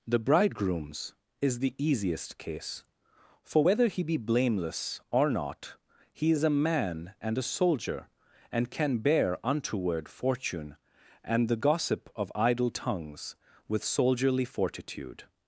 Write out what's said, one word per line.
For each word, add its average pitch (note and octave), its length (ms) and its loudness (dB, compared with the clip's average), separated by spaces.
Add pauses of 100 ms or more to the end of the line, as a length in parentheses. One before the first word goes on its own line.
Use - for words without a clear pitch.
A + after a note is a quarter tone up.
The A#2+ 100 2
bridegroom's A2 960 2 (280)
is B2+ 180 0
the B2+ 180 -2
easiest G#2 640 -2
case, - 440 -10 (600)
for D#3 200 2
whether G#3 280 4
he F3+ 160 -2
be D#3 120 0
blameless A2+ 840 0 (100)
or C#3 180 2
not, D2+ 460 -4 (380)
he D#3+ 180 0
is D#3 140 2
a D#3 40 4
man B2 720 0
and A2+ 160 -2
a C3 60 -2
soldier, C#3+ 640 0 (420)
and A#2+ 220 -2
can C#3 280 0
bear A2+ 440 4
untoward F2+ 680 -2
fortune F2 680 -4 (480)
and A#2 240 2
the A#2 80 2
gossip C#3+ 580 0
of G2 180 -4
idle A#2+ 380 2
tongues D#2+ 640 -6 (320)
with G#2+ 160 -2
soldierly C3 600 2
fortitude. - 800 -6 (240)